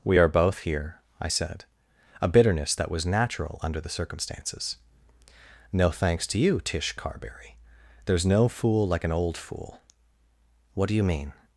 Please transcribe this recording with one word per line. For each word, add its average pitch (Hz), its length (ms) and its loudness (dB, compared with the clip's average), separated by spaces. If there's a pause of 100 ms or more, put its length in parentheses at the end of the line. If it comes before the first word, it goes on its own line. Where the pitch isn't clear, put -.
"We 92 160 4
are 85 100 8
both 85 320 2
here," 76 420 -8 (180)
I 82 100 -6
said, 85 360 -6 (580)
a 90 60 0
bitterness 87 480 4
that 80 140 -4
was 82 160 -4
natural 92 560 -2
under 80 180 -4
the 78 100 -12
circumstances. - 840 -10 (960)
"No 90 180 4
thanks 82 380 0
to 98 100 -2
you, 147 220 2
Tish - 340 -4
Carberry. - 640 -12 (500)
There's 90 200 2
no 104 220 6
fool 110 400 0
like 87 160 -2
an 82 80 0
old 85 240 0
fool. - 460 -14 (920)
"What 95 140 0
do 104 60 0
you 107 100 4
mean?" 73 300 0 (220)